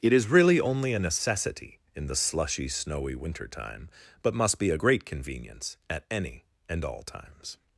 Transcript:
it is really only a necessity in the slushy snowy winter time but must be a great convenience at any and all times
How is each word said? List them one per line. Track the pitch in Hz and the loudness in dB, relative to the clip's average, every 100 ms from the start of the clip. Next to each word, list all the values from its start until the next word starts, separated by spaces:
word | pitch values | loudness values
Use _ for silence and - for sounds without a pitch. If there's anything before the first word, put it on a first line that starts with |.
it | 113 | 6
is | 127 107 | 4 6
really | 175 175 170 | 6 8 6
only | 123 135 131 | 2 0 0
a | 110 | 0
necessity | 87 - - 101 - - - _ _ | -2 -2 -2 -2 -4 -8 -16 _ _
in | - 71 | -10 -4
the | |
slushy | 65 - 80 73 - 67 | -2 0 -2 -2 -4 -4
snowy | - - 73 67 | -6 -4 -4 -4
winter | 64 78 - 52 | -6 -8 -8 -10
time | - 55 53 76 - - _ | -10 -12 -12 -16 -18 -20 _
but | 117 | 0
must | 113 110 - | 2 2 2
be | 101 | 2
a | |
great | 78 120 127 | 4 4 4
convenience | - 73 67 64 55 53 - - _ | 0 -10 -8 -10 -12 -12 -14 -14 _
at | 80 _ | -8 _
any | 107 87 - _ _ - | -4 -4 -8 _ _ -8
and | 82 | -6
all | 76 58 | -6 -8
times | - - - - - - _ | -14 -16 -18 -16 -16 -16 _